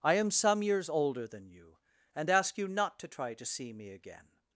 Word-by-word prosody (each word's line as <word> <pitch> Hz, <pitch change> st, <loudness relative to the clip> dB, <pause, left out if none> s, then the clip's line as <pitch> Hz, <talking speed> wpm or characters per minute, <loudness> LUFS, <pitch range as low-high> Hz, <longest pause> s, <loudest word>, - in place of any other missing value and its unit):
"I 155 Hz, +2 st, +5 dB
am 210 Hz, +1 st, +2 dB
some 210 Hz, +1 st, +4 dB
years 200 Hz, -4 st, 0 dB
older 140 Hz, -6 st, -1 dB
than 95 Hz, -4 st, -17 dB
you 85 Hz, -2 st, -25 dB, 0.4 s
and 150 Hz, +3 st, -5 dB
ask 190 Hz, +1 st, +4 dB
you 200 Hz, -2 st, -3 dB
not 205 Hz, +2 st, -1 dB
to 175 Hz, -, -11 dB
try 125 Hz, -8 st, -8 dB
to -, -, -16 dB
see 125 Hz, -4 st, -5 dB
me 105 Hz, -3 st, -15 dB
again. 95 Hz, -3 st, -19 dB
155 Hz, 225 wpm, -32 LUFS, -, 0.4 s, I